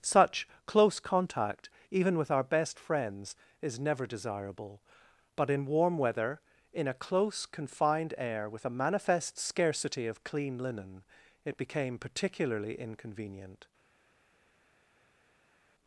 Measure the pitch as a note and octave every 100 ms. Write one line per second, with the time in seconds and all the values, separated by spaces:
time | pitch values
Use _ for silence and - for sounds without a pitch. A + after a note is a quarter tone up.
0 | - G3+ F3 - - - - G#3+ G#3+ -
1 | - F#3 F3+ - G#2 - - _ _ F#3+
2 | F3+ E3+ C#3+ C#3 C3 D#3 D#3 - - D3+
3 | A2+ G2+ G2 - _ _ D#3 A#2+ D3 C3+
4 | B2+ A2+ A#2 G2+ G2 G2 G#2 G#2 _ -
5 | _ _ _ - C#3+ C#3 C3+ D#3 F3 E3+
6 | B2 A2+ A2+ D3+ _ _ _ F3+ C#3 B2+
7 | - F#3 G#3 - - - C#3+ - D3+ D#3
8 | D#3+ - B2 A2 G#2+ A2 B2 B2 C#3 G3
9 | - D#3 - - - - E3 - C#3+ -
10 | A2+ A2 - D3+ C#3+ B2 C3 A2 F#2+ F#2+
11 | _ - _ _ D3+ - B2+ D#3 C3 A#2+
12 | - - G3 - D3 G#2+ G#2+ - A2+ G#2+
13 | A2+ G#2 G#2 G2 F#2+ F#2+ - _ _ _
14 | _ _ _ _ _ _ _ _ _ _
15 | _ _ _ _ _ _ _ _